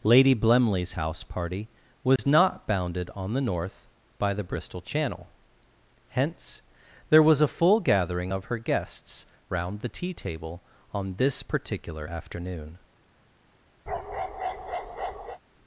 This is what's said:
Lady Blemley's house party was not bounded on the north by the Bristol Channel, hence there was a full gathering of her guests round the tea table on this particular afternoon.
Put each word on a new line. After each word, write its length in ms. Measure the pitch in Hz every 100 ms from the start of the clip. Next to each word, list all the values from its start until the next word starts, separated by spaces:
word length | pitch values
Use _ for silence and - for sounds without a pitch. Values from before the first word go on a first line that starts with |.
Lady 300 | 110 123 135
Blemley's 600 | 117 110 120 120 95 90
house 300 | - 80 80
party 460 | - - 85 92 110 _ _ _
was 220 | 127 131
not 400 | 139 151 185 -
bounded 460 | - 98 90 87 87
on 180 | 98 95
the 80 | 127
north 460 | 127 87 92 - - _ _ _
by 160 | 101
the 100 | 101
Bristol 380 | 90 85 - -
Channel, 480 | - 151 139 87 85 _ _ _ _ _ _ _ _
hence 540 | 127 147 165 - - _ _ - - -
there 100 | 156
was 180 | 156 139
a 80 | 147
full 320 | - 170 220
gathering 540 | 160 101 85 90 92
of 160 | 95
her 140 | - 117
guests 680 | 117 123 85 - - - - _ _
round 320 | 90 87 104
the 80 | 117
tea 240 | - 180
table 480 | 175 95 80 80 87 _ _ _
on 220 | 101 95 92
this 260 | 135 -
particular 680 | - 147 - 98 - 78 76
afternoon. 720 | 82 - 87 90 87 78 82 _ _ _ _ _ _ _ _ _ _ - 698 762 - 762 - 698 - - - - - - - - - _ _